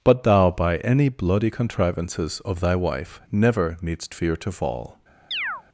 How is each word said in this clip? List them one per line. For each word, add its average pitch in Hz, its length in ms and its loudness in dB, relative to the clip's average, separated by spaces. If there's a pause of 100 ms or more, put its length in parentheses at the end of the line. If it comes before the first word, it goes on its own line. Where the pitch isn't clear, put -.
But 127 200 4
thou 98 260 6
by 87 280 0
any 135 320 2
bloody 107 420 0
contrivances 87 960 -2
of 90 160 -4
thy 90 140 2
wife 82 440 -4 (120)
never 104 500 2
needst 82 320 -8
fear 80 240 -2
to - 140 -8
fall. 62 480 -8 (760)